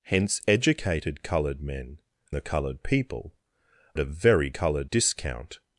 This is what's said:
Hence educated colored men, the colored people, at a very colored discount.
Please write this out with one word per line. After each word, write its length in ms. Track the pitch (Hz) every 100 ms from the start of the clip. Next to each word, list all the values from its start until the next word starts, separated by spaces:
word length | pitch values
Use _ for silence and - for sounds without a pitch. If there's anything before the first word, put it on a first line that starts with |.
Hence 380 | - 95 101 - -
educated 760 | 104 156 156 98 80 80 71
colored 380 | - 82 73 71
men, 380 | 71 67 62 73 _ _ _
the 80 | 71
colored 420 | - 78 69 65
people, 500 | - 135 127 58 - _ _ _ _ _ _
at 80 | -
a 40 |
very 460 | 69 76 113 95 71
colored 380 | - 85 73 69
discount. 680 | 117 - - 71 60 - - _